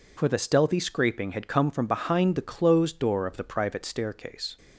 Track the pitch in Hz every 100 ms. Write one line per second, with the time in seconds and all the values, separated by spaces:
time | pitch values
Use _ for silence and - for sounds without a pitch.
0 | - - 156 110 - 143 151 180 - -
1 | 120 - 98 107 - 143 143 131 113 110
2 | - 175 185 175 - - 170 165 165 -
3 | 117 98 92 - - - 104 - - -
4 | 110 - - - - - -